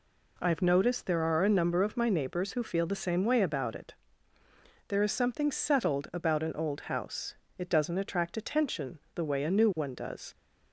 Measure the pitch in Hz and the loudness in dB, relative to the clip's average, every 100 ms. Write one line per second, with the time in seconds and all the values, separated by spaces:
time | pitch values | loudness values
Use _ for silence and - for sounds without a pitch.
0 | _ _ _ _ 180 165 175 180 220 254 | _ _ _ _ 0 2 4 4 4 0
1 | - 170 165 160 202 196 170 175 208 240 | -2 0 2 2 4 4 2 2 0 0
2 | 240 180 135 170 202 247 226 165 170 196 | 0 0 0 -2 -2 -4 -2 -2 0 -2
3 | 180 175 208 247 175 147 123 110 - - | 0 0 2 2 2 0 -2 -4 -12 -20
4 | _ _ _ _ _ - - _ _ 202 | _ _ _ _ _ -20 -20 _ _ 0
5 | 208 - 247 233 294 - - 277 180 139 | 0 0 -2 0 -2 -2 0 2 2 0
6 | - 175 160 156 156 - 160 147 - 131 | -2 -2 0 0 0 -2 -4 -4 -4 -4
7 | - - - - _ - 180 160 151 175 | -4 -10 -12 -16 _ -10 0 0 2 -4
8 | 196 185 170 - - 302 285 - 131 - | -2 -2 -2 -6 -2 -2 0 -4 -8 -8
9 | _ - 156 139 151 196 226 165 139 123 | _ -4 -2 0 2 2 2 2 -4 -6
10 | 113 - - - _ _ _ | -8 -8 -12 -18 _ _ _